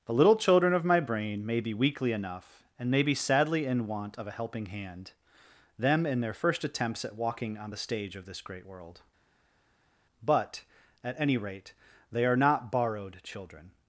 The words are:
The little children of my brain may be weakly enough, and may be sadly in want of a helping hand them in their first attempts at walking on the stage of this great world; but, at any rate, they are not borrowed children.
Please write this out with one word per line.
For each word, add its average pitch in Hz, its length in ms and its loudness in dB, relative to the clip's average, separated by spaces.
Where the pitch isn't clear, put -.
The 117 60 -4
little 170 220 8
children 180 380 6
of 175 100 2
my 175 160 4
brain 107 460 -2
may 117 140 0
be 110 160 -4
weakly 131 360 0
enough, 95 520 -8
and 123 100 -2
may 135 140 2
be 143 100 2
sadly 151 540 2
in 123 180 0
want 104 320 -6
of 107 100 -8
a 104 60 -10
helping 113 340 -8
hand 92 440 -12
them 151 300 2
in 127 140 0
their 113 120 -2
first - 300 0
attempts 117 420 -4
at 107 100 -10
walking 113 420 -4
on 107 140 -10
the 104 80 -10
stage 101 400 -6
of 90 80 -12
this 92 160 -12
great 92 260 -14
world; 90 360 -16
but, 117 420 0
at 127 160 -6
any 143 180 4
rate, 98 360 -8
they 120 140 2
are 123 100 6
not 131 360 2
borrowed 104 500 -2
children. 90 480 -14